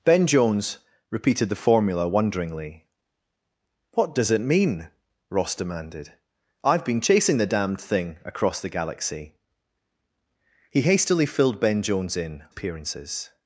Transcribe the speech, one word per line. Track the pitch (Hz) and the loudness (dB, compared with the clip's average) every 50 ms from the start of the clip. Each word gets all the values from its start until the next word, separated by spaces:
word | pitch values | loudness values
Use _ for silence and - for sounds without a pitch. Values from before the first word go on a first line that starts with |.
| _ | _
Ben | 165 165 185 180 | 6 6 6 4
Jones | 151 143 135 120 113 104 104 101 - - - _ _ _ _ _ _ | 4 4 4 4 4 2 0 -2 -4 -10 -12 _ _ _ _ _ _
repeated | - 113 - 139 120 - 120 95 | -8 0 0 0 2 2 0 -2
the | 101 | -2
formula | - - 120 113 113 104 98 90 87 87 | 0 4 4 4 6 4 2 0 0 0
wonderingly. | 87 92 104 107 104 92 92 87 82 80 78 78 76 80 82 _ _ _ _ _ _ _ _ _ _ _ _ _ _ _ _ _ _ _ _ _ _ | 2 2 2 0 0 -2 -4 -6 -6 -6 -8 -10 -12 -14 -18 _ _ _ _ _ _ _ _ _ _ _ _ _ _ _ _ _ _ _ _ _ _
"What | _ 226 220 - 143 | _ -2 -2 0 0
does | 131 113 104 | -2 2 2
it | 113 104 | 0 0
mean?" | 113 131 156 190 202 165 101 80 85 - _ _ _ _ _ _ _ _ | 2 0 2 2 2 0 -2 -4 -8 -14 _ _ _ _ _ _ _ _
Ross | 98 98 87 - - | -2 -2 -2 -2 -6
demanded. | - 95 87 87 82 80 80 80 80 87 - _ _ _ _ _ _ _ _ _ _ - | -6 -6 -6 -6 -8 -10 -10 -12 -14 -14 -14 _ _ _ _ _ _ _ _ _ _ 0
"I've | 135 160 175 - | 0 0 0 0
been | 123 117 117 | -2 -2 0
chasing | - - 196 208 202 - 156 | 2 2 2 4 4 2 2
the | 120 107 | 2 0
damned | 98 113 104 98 95 98 - | 0 0 0 0 -2 -4 -6
thing | - - 107 92 87 85 80 - _ | -4 -2 -2 -2 -2 -4 -12 -14 _
across | - - - 110 95 87 - | -14 -6 -2 -2 -2 -2 -4
the | - 92 | -10 -6
Galaxy." | - 87 82 80 67 - - - - 76 76 78 _ _ _ _ _ _ _ _ _ _ _ _ _ _ _ _ _ _ _ _ _ _ _ _ _ _ _ _ | -6 -6 -6 -6 -6 -8 -8 -8 -8 -10 -12 -16 _ _ _ _ _ _ _ _ _ _ _ _ _ _ _ _ _ _ _ _ _ _ _ _ _ _ _ _
He | _ 143 123 | _ 2 4
hastily | 160 190 196 - - 180 165 151 | 4 4 4 2 0 2 2 2
filled | 143 - - 139 131 113 98 | 0 2 2 2 2 2 2
Ben | 117 107 107 104 | 0 2 2 0
Jones | 98 110 101 95 92 87 - | 0 0 -2 -2 -2 -4 -4
in | 90 82 80 76 76 73 _ | -6 -6 -6 -10 -14 -18 _
appearances. | _ - - 92 82 80 76 - - 71 71 71 - - - - _ _ _ | _ -8 -8 -8 -8 -8 -10 -10 -12 -12 -12 -12 -12 -12 -12 -14 _ _ _